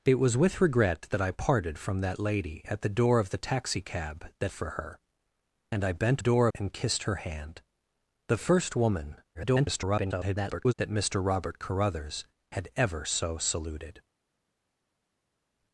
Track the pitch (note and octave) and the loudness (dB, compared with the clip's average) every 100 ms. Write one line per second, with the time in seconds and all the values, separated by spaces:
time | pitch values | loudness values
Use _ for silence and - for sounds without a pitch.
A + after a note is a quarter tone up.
0 | - B2+ C3 A#2+ F#3+ - F3+ A#2+ G2+ E2 | 4 4 4 4 2 4 4 6 4 2
1 | - G2 F#2 - - B2 E2+ D2+ - F#2+ | -2 0 0 0 2 2 2 -4 -2 0
2 | F#2+ E2 G#2 G#2 F2+ D2+ - - G#2+ G2+ | 0 0 0 0 -2 -8 -8 -4 -2 2
3 | A#2+ A#2+ G2+ G#2 - C3 - G2+ - F2 | 6 4 2 -4 -2 -2 -2 -6 -4 -6
4 | D#2 D#2 - _ G2 - E2+ - D#2 - | -6 -8 -14 _ -6 -4 -6 -6 -10 -14
5 | _ _ _ _ _ _ _ G#2+ F#2+ F2 | _ _ _ _ _ _ _ -2 0 0
6 | A2 C#3 A#2+ A#2+ A#2 - G2 - A#2+ - | 2 2 4 4 4 0 -6 -4 -2 -2
7 | - F#2+ F2+ D#2+ D2+ - _ _ _ _ | -2 -4 -6 -8 -10 -14 _ _ _ _
8 | _ _ - A#2 - - - B2 A#2 F#2 | _ _ -2 -2 4 2 2 2 2 2
9 | D2 D2+ _ - - B2+ D3 - F#2 G#2 | -4 -14 _ -8 0 2 2 0 0 0
10 | G2 F#2 G2 G2 F#2+ F2 B2 A#2+ G2+ G#2+ | 0 -2 -2 -2 -2 0 0 0 0 0
11 | - G2+ F#2+ F#2+ E2+ - - F#2+ G#2 D#2+ | 0 0 0 0 -2 -10 -4 0 0 -2
12 | D2+ - - _ _ - F2+ - A#2 D#2+ | -8 -10 -14 _ _ -8 -6 0 0 0
13 | D2+ - E2+ E2 - F2 D#2+ D#2 D#2+ - | -4 -2 -2 -2 -2 -2 -6 -8 -12 -16
14 | _ _ _ _ _ _ _ _ _ _ | _ _ _ _ _ _ _ _ _ _
15 | _ _ _ _ _ _ _ | _ _ _ _ _ _ _